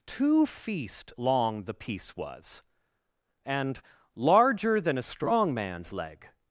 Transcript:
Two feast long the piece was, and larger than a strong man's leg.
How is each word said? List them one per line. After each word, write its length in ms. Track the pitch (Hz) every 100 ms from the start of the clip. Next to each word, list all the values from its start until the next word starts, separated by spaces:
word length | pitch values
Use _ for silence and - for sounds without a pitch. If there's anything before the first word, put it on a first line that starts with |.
Two 400 | - - 285 311
feast 680 | 302 - - 190 107 - - -
long 460 | 123 131 113 107
the 100 | 95
piece 420 | 107 - 98 -
was, 480 | - 73 64 - - _ _ _ _ _ _ _ _
and 360 | 143 139 135 131 _ _ _
larger 680 | - 123 202 247 226 220 214
than 160 | 160 131
a 60 |
strong 500 | - - - 226 196
man's 400 | 120 98 87 87
leg. 360 | 95 80 76 - _ _